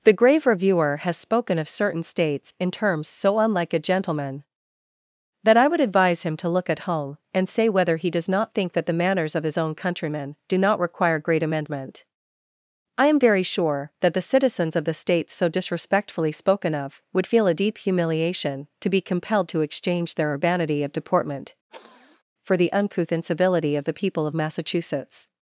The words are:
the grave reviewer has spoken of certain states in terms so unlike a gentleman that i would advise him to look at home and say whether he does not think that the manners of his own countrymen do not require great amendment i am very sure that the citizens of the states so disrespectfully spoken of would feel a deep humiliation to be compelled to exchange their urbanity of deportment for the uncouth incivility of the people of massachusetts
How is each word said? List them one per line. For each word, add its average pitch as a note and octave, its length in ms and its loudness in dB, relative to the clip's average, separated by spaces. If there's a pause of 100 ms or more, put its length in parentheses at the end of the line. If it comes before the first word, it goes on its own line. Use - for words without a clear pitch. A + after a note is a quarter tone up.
the A3 100 8
grave C4+ 340 4
reviewer F3 500 2
has F3 180 -4
spoken A3 440 -2
of D3+ 100 -4
certain F#3+ 320 -2
states D3+ 580 -4
in F#3 120 -2
terms F3 360 -2
so G3 300 0
unlike G#3+ 340 0
a E3 80 0
gentleman D3 640 -2 (1000)
that A3 140 6
i B3+ 100 6
would D#4 140 2
advise F#3 420 2
him D#3+ 140 -2
to F3 120 -4
look F3+ 220 0
at - 140 -4
home D3+ 340 -4 (160)
and F#3+ 120 2
say A3+ 220 0
whether F3+ 280 2
he F3 120 -2
does E3+ 180 -2
not G3 280 -2
think F#3+ 180 -2
that - 140 -2
the E3 100 0
manners E3+ 380 0
of D#3 80 -2
his D#3 160 -2
own D#3+ 160 -2
countrymen D3+ 600 -6 (100)
do F#3 100 0
not F#3+ 220 2
require E3+ 400 0
great D#3+ 240 0
amendment D3+ 600 -6 (960)
i C4 100 4
am D4+ 120 4
very G#3+ 240 6
sure D3 560 -2
that F3 160 2
the F#3 60 2
citizens G#3+ 540 0
of D#3+ 100 0
the D#3+ 80 -2
states - 400 -2
so F3 160 0
disrespectfully F3 800 -2
spoken F#3+ 420 0
of C#3+ 300 -8 (100)
would F#3 140 0
feel A3+ 240 2
a E3 60 2
deep G3 260 -2
humiliation E3 920 -2 (120)
to F#3 100 0
be F#3+ 100 2
compelled F#3 480 -2
to D#3+ 140 0
exchange E3+ 540 -2
their D3+ 160 0
urbanity D#3 500 0
of C#3+ 100 -6
deportment D3+ 640 -4 (880)
for F#3+ 120 0
the F3 160 2
uncouth G3 400 -2
incivility E3 640 0
of C#3+ 80 -2
the D#3 100 -2
people E3 360 -2
of D3 80 -4
massachusetts D#3 960 -4 (180)